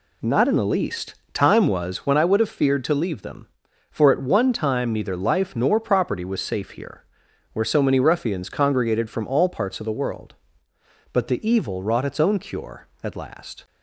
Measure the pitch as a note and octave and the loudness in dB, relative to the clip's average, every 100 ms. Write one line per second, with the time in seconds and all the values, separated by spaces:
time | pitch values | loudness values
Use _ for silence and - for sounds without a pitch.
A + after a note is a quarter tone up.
0 | _ _ A2 D3 B3+ E3+ G2+ E3+ E3 - | _ _ 0 2 2 2 0 0 -2 -6
1 | - - _ - C#3+ A3 E3 F2+ F2 F#2 | -12 -16 _ 0 4 4 4 0 -2 -4
2 | - C#3+ F3 G3 A3 - C#3+ C#3 B2+ C#3+ | 0 2 2 2 0 0 0 0 0 -2
3 | F3+ B2+ D#2 G#1+ - _ _ _ _ - | -2 -6 -10 -12 -18 _ _ _ _ 4
4 | D3 - C3 G3 C4 A3+ D3 B2+ A#2+ A2 | 4 4 2 4 4 2 0 0 0 -2
5 | G2+ F2+ G2+ E3+ G3 A#2 B2+ A3 A3 G3 | -2 -2 0 0 -2 0 2 0 2 0
6 | F3 F2+ F2+ F#2+ - A2 F#2+ - G1+ - | 2 -4 -4 -6 -4 -6 -6 -12 -14 -16
7 | _ _ _ _ _ A2 A2+ D3+ C3+ C3+ | _ _ _ _ _ -4 0 2 4 4
8 | C#3 E3+ A2+ F#2 F#2 - C#3+ C3 A2+ A2 | 4 2 -2 -4 -6 0 0 2 0 0
9 | A2+ - G#2+ C3+ F3 - G2 - A2 A#2 | -2 -4 -2 0 0 -2 -6 -4 -6 -4
10 | C3 - A1 - _ _ _ _ _ _ | -4 -6 -14 -20 _ _ _ _ _ _
11 | _ B2 A#2+ B2+ A3 A#3 B2 F#2 G2 A#2 | _ -2 0 -2 2 0 0 -4 0 0
12 | C#3 - E3+ G#3 - F2+ B1 - - _ | 0 0 0 0 -4 -8 -8 -14 -18 _
13 | A2 F2+ C2+ - - - - _ | -8 -6 -10 -12 -18 -18 -20 _